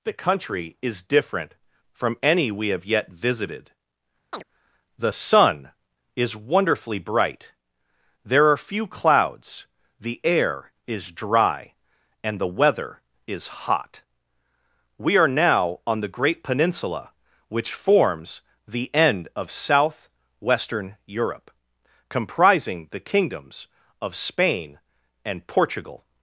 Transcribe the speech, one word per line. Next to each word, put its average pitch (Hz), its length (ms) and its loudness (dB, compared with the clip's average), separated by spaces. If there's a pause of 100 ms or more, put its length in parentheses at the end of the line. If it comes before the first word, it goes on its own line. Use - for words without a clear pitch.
The 107 100 -6
country 101 680 -4
is 107 220 -6
different 104 500 0 (380)
from 117 320 -2
any 151 280 2
we 104 180 -4
have 92 160 -2
yet 107 260 0
visited. 92 600 -4 (1300)
The 110 140 0
sun 101 600 2 (460)
is 123 180 -2
wonderfully 123 640 0
bright; 92 540 -2 (720)
there 143 260 4
are 143 60 4
few 208 320 -6
clouds; 104 800 0 (340)
the 120 240 -8
air 120 480 0 (140)
is 98 260 -6
dry, 101 640 0 (480)
and 107 180 -6
the 92 160 -2
weather 104 460 0 (240)
is - 400 -8
hot. - 340 -2 (960)
We 175 220 0
are 165 100 6
now 127 580 2
on 110 140 0
the 101 160 -6
great 143 260 0
peninsula 131 680 -2 (400)
which 113 200 -4
forms 101 680 2 (260)
the 120 280 -6
end 123 420 2
of 95 140 -6
south - 580 0 (320)
western 107 640 -2
Europe, 101 460 -6 (580)
comprising 120 840 2
the 98 80 -10
kingdoms 92 680 -4 (320)
of 98 160 -6
Spain 92 640 -2 (440)
and 95 240 -8
Portugal. 82 600 -2 (160)